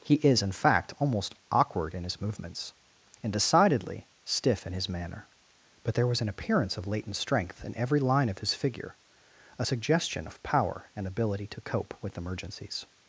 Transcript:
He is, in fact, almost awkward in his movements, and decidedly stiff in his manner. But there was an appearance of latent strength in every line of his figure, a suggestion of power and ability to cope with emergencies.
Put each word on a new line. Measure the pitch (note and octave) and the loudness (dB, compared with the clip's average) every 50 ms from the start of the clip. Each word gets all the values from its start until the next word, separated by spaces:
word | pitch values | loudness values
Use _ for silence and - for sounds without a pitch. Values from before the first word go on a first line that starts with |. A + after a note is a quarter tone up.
| - | 6
He | - D3 | 4 4
is, | D3 - C#3+ B2+ G#2 | 6 8 6 6 6
in | G2+ G2 | 2 0
fact, | F#2+ - - D#3 A#2 F2 - - - - | -2 2 4 6 6 6 2 -2 -4 -2
almost | C#3+ C#3+ A#2+ G2+ F#2 - - _ _ _ | 0 2 2 0 -2 -4 -10 _ _ _
awkward | - A#2+ C#3+ - - F#2+ D#2+ D2 - | 4 4 4 4 2 -4 -4 -2 -4
in | F2+ F2 | -6 -6
his | F2+ - - | -6 -6 -4
movements, | F#2+ G#2 G#2+ - E2+ E2+ F2 - - - _ _ _ _ _ _ _ _ - _ | -4 -6 -6 -6 -12 -12 -12 -12 -14 -14 _ _ _ _ _ _ _ _ -18 _
and | - A2+ | -4 -2
decidedly | G2 G#2+ - - - E3 G3 G3+ D3 G#2+ - - F#2 G2 - _ _ _ _ | 0 0 2 6 6 8 8 8 4 2 0 -4 -10 -10 -12 _ _ _ _
stiff | - - - - C#3 A2 - - | -6 -6 0 2 2 2 2 -2
in | F2 F2+ | -8 -6
his | F#2 F2+ | -6 -4
manner. | - F2+ F2 F2 E2+ F2 - - _ _ _ _ _ _ _ _ _ _ _ _ | -4 -4 -6 -6 -8 -10 -12 -16 _ _ _ _ _ _ _ _ _ _ _ _
But | B2 - | -2 0
there | - B2 | 2 2
was | B2 A#2+ - | 2 2 0
an | A2+ | -2
appearance | G#2 - - - - A3+ E3+ A2 F#2 - | -4 -4 -6 -2 0 2 2 2 0 -4
of | - F#2 | -6 -4
latent | G2+ G#2 A2 - - - | -4 -4 -4 -4 -6 -8
strength | - - - C#3 A#2 F2 F2+ - - - | -8 -2 0 0 0 0 -2 -8 -10 -10
in | A2+ - | -10 -4
every | - B2 B2 D3 D3 | -4 0 2 2 2
line | C3+ B2+ C3 C#3 C3+ A2 | 4 4 4 4 4 2
of | F#2+ | 0
his | - - G#2 - | -2 -4 -4 -4
figure, | - - C3+ A2+ - - - - _ _ _ _ _ _ _ _ - - - - | -2 -2 -4 -4 -4 -12 -14 -14 _ _ _ _ _ _ _ _ -20 -20 -20 -6
a | - A2+ | -6 -2
suggestion | - C3+ A#2 G#2+ - D#3 E3+ - - - F2 D#2+ | -2 -2 -2 2 2 2 2 2 -4 -6 -8 -8
of | G2 - - | -10 -14 -14
power | - - - C#3 A2 F2 - - - - _ | -4 0 2 2 2 2 -2 -8 -14 -12 _
and | G#2+ G2 | -6 -6
ability | F#2 F#2+ - A2+ G#2+ G2+ G2+ G2+ | -4 -2 0 0 0 0 -4 -6
to | G2+ - - | -10 -12 -12
cope | - - - G#2 G2 - - - | -6 -2 -2 -2 -2 -4 -10 -10
with | - F#2+ - | -10 -8 -8
emergencies. | - F2 F2+ F#2 F#2 - E2+ - - G2 - - - - _ _ _ _ | -6 -6 -6 -6 -8 -8 -12 -12 -14 -14 -12 -12 -12 -12 _ _ _ _